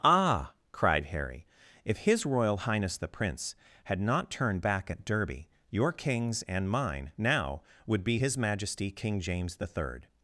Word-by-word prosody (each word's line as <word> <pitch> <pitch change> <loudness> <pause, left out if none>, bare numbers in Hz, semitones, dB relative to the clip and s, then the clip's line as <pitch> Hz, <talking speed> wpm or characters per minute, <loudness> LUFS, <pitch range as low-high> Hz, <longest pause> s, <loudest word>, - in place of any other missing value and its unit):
"Ah!" - - +6 0.2
cried 75 0 +4
Harry; 70 -6 -6 0.4
"if 110 - -1
his 220 0 +4
Royal 120 -7 +3
Highness 100 -2 0
the - - -5
Prince - - -3 0.3
had 100 - -1
not 110 +6 +1
turned 105 -9 0
back 100 0 +1
at 85 - -8
Derby, 80 -9 -1 0.2
your 115 - +2
kings 115 -7 -1
and 95 +1 -2
mine, 70 -7 -1
now, - - +2 0.2
would 110 -4 +1
be 115 +2 +2
his 130 +3 +2
Majesty 105 -3 -1
King 100 +1 -3
James 90 -1 -3
the - - -4
Third!" 60 -1 -6
100 Hz, 165 wpm, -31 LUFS, 90-115 Hz, 0.4 s, Ah